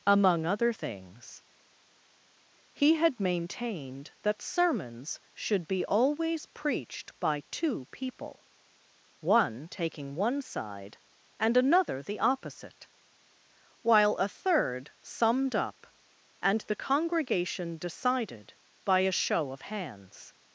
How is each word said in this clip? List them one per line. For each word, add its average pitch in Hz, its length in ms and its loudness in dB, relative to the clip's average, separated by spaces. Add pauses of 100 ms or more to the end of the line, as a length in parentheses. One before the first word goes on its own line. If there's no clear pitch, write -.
Among 190 420 6
other 220 260 2
things, 104 720 -10 (1300)
he 294 220 4
had 302 260 2
maintained 170 920 -4 (100)
that 208 200 0
sermons 151 800 -2 (140)
should 185 320 -2
be 185 200 -2
always 302 600 0
preached - 720 -6
by 147 320 0
two 202 400 -2
people, - 560 -10 (760)
one 151 480 2
taking 151 460 -6
one 233 280 0
side 104 560 -8 (420)
and 226 160 2
another 254 460 2
the 202 180 -6
opposite, 165 680 -4 (960)
while 214 340 6
a 196 120 0
third 147 640 0 (100)
summed 247 540 2
up 123 320 -4 (520)
and 208 220 2
the - 140 -2
congregation 233 1000 -2
decided 180 760 -4 (300)
by 185 160 4
a 190 120 2
show 165 380 0
of 135 120 -10
hands. 113 760 -10 (180)